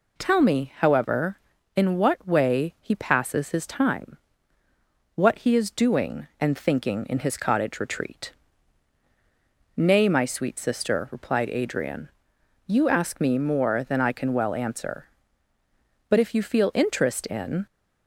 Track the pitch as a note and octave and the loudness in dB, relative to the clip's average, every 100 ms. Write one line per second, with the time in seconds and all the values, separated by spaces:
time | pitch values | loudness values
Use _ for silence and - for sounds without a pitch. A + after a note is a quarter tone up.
0 | _ _ - F#4+ B3 C3+ C3+ - D#3 C#3 | _ _ 0 4 4 2 -4 0 4 4
1 | A#2+ A#2+ E3+ G3 _ _ _ - F#3+ F3+ | 2 -2 -2 -8 _ _ _ 0 0 2
2 | G#3+ F4 F#3+ E3+ C3 B2 D#3+ _ - G#3 | 0 0 2 2 4 0 -2 _ -6 -6
3 | - C3 - D3+ C#3+ E3 - - C4 A#2+ | 2 0 2 -4 -4 -6 -6 0 0 0
4 | - - _ _ _ _ _ _ _ _ | -10 -20 _ _ _ _ _ _ _ _
5 | _ - G3+ - B3 A#3 G#3 - A#3+ D#3+ | _ 2 2 4 2 2 0 0 2 2
6 | D#2 B1 - _ D3+ C#3+ - C#3 B2+ G#2 | -2 -8 -12 _ -2 0 0 0 0 -4
7 | - C3 G#2+ - - A2 G#2+ - G#2 - | -4 -4 -4 -4 0 0 -2 -6 -8 -6
8 | - - - _ _ _ _ _ _ _ | -8 -10 -18 _ _ _ _ _ _ _
9 | _ _ _ _ _ _ _ - E3+ G3+ | _ _ _ _ _ _ _ 0 4 4
10 | G#3+ D3 B2+ - C3 - - - - G2 | 4 2 0 -2 -6 -4 -6 -4 -2 -2
11 | G#2+ - - B2 A#2+ B2 B2 G#2 C#2 C#2+ | -4 -12 -4 -2 -2 -4 -4 -6 -6 -10
12 | D3 _ _ _ _ _ - A3 D4+ E3+ | -14 _ _ _ _ _ -2 0 2 2
13 | F3 - C#3 B2+ D3 D3 A#2+ A2 C3 C3+ | 0 -2 0 0 0 0 0 0 -2 0
14 | B2 - C3 B2 A2 F#2 A#2+ A#2 - - | 0 0 -2 -2 -2 -2 -6 -6 -10 -10
15 | - _ _ _ _ _ _ _ _ _ | -16 _ _ _ _ _ _ _ _ _
16 | _ G#3+ A#3 A3+ G3+ A3+ G3 - G4 - | _ 2 2 -2 0 0 2 2 0 2
17 | C3 - - G#2+ F2+ E3+ G3 _ _ _ | 0 0 -8 -8 -4 -6 -6 _ _ _